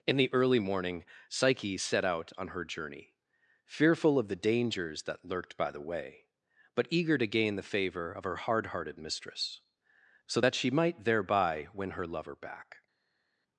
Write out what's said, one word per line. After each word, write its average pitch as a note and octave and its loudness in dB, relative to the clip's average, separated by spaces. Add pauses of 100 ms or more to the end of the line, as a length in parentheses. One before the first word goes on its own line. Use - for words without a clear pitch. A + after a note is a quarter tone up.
In B2+ 4
the C3 4
early B2+ 6
morning F2+ -2 (240)
Psyche A2 2
set G2 0
out E2+ 0
on F#2 -8
her F2 -6
journey, D2+ -12 (480)
fearful D#3 4
of A2 0
the G2 -2
dangers G#2+ 0
that - -8
lurked F2+ -6
by D#2 0
the C#2+ -10
way, C#2+ -8 (480)
but B2 0
eager D#3+ 2
to A#2+ 2
gain A2 2
the F#2+ -4
favor F2+ -2
of G2 -10
her F2+ -4
hard A2 -2
hearted E2+ -6
mistress, - -10 (640)
so - -2
that B2+ 4
she B2+ 0
might E3 0
thereby F#2+ 2
win G2 -4
her F2+ -6
lover D#2+ -8
back. - -16 (760)